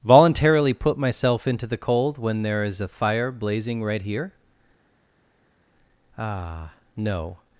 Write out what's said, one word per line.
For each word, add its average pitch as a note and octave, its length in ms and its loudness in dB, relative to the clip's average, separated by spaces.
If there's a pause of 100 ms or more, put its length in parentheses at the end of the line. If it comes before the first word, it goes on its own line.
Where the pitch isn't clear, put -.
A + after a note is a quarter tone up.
Voluntarily D3 680 6
put - 240 -2
myself B2+ 500 0
into B2 200 -4
the A2+ 100 -6
cold C3 400 0
when A2 240 -4
there G#2+ 220 -2
is G2+ 180 -4
a G2 60 -4
fire A#2 440 -4
blazing A2+ 520 -4
right G#2+ 180 -4
here? G#2 320 -8 (1800)
Ah, E2+ 560 -10 (220)
no. F2+ 460 -6 (180)